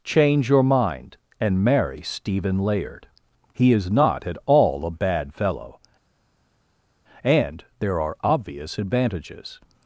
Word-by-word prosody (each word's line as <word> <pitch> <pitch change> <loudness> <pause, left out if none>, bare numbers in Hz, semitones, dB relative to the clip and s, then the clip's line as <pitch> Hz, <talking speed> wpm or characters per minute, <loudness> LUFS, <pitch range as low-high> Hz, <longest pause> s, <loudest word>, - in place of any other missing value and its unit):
"Change 145 -4 +3
your 140 -1 +6
mind 115 - 0 0.2
and 95 -3 0
marry 135 +4 +1
Stephen 95 -1 -3
Layard. 100 -1 -3 0.5
He 125 0 +4
is 100 -5 +1
not - - +2
at - - -6
all 70 +1 +4
a 85 - -4
bad 85 -5 -3
fellow, - - -5 1.5
and, - - +1
there - - -2
are 75 0 -4
obvious 75 +3 -2
advantages." 105 - -4
100 Hz, 120 wpm, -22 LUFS, 85-125 Hz, 1.5 s, your